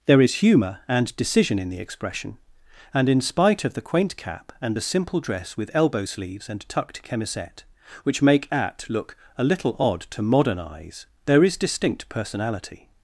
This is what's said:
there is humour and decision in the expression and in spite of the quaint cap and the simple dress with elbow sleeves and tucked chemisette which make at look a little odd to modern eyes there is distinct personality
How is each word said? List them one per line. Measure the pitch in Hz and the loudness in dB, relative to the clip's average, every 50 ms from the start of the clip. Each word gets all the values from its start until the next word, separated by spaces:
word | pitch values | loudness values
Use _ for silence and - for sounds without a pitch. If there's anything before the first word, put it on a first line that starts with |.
| _ | _
there | - 143 135 | 8 8 8
is | 131 123 - | 8 6 4
humour | - 196 220 220 139 98 92 - - _ | 4 4 6 6 6 4 2 -6 -12 _
and | - 123 123 123 - - | -2 0 0 0 -2 -2
decision | - - - - 226 214 - 107 98 | -4 -4 2 2 2 2 2 0 -2
in | 92 90 | -2 -6
the | 92 90 | -8 -8
expression | 90 - - _ - 95 - - - 101 107 _ _ _ - _ _ _ - - - _ | -10 -12 -12 _ -10 -8 -8 -8 -12 -12 -14 _ _ _ -20 _ _ _ -20 -20 -20 _
and | - 139 131 | -2 0 2
in | 131 135 131 | 4 2 2
spite | 123 - - - 180 208 208 - - | 2 0 0 4 4 4 4 2 -2
of | 127 - | -6 -6
the | - - | -6 -8
quaint | - - 170 196 180 - | -2 0 0 0 0 -4
cap | - - - 82 90 _ - - _ | -8 -10 -10 -10 -10 _ -20 -12 _
and | 127 117 107 | -4 -4 -4
the | 110 | -4
simple | - - - 185 180 - - 175 | -4 -2 -2 -2 -2 -2 -4 -4
dress | - - 101 92 90 - - | -4 -4 -6 -6 -6 -10 -8
with | - 107 - - | -8 -8 -2 0
elbow | 156 160 151 - 107 | 2 2 2 0 -2
sleeves | 98 - - - 92 90 95 101 - - | -4 -6 -8 -10 -10 -10 -10 -12 -12 -10
and | 107 101 - _ | -12 -12 -12 _
tucked | - 151 - - - - | -4 -4 -4 -4 -12 -18
chemisette | - - 127 113 110 - - 107 87 - _ - _ _ _ _ _ - - - _ | -10 -6 -6 -6 -6 -6 -6 -10 -10 -12 _ -20 _ _ _ _ _ -20 -20 -4 _
which | 143 139 - | -4 0 4
make | 143 139 143 139 - - | 4 6 6 4 2 -2
at | 151 139 107 90 - - - - | -4 -2 -2 -4 -6 -10 -8 -4
look | 110 107 - - - _ - - _ - | -4 -4 -4 -6 -18 _ -20 -16 _ -2
a | 123 | 0
little | 143 185 - - 131 110 - | 0 0 0 -2 -4 -2 0
odd | 139 117 92 85 - - | 0 0 0 -2 -8 -12
to | - - | -8 -4
modern | 104 110 123 139 147 131 95 90 | 0 2 4 4 4 2 0 -4
eyes | 82 80 78 78 80 82 - - - _ _ _ _ | -8 -12 -14 -16 -16 -18 -18 -20 -20 _ _ _ _
there | - 143 147 175 | 4 4 6 6
is | 190 175 | 4 2
distinct | - 196 - - - - 120 107 - - _ | -2 -4 -4 -4 -2 -2 -2 -2 -4 -10 _
personality | - 113 101 - - 101 107 117 110 92 - - 90 - _ _ _ _ | -8 -8 -8 -6 -6 -6 -4 -4 -6 -6 -10 -14 -18 -20 _ _ _ _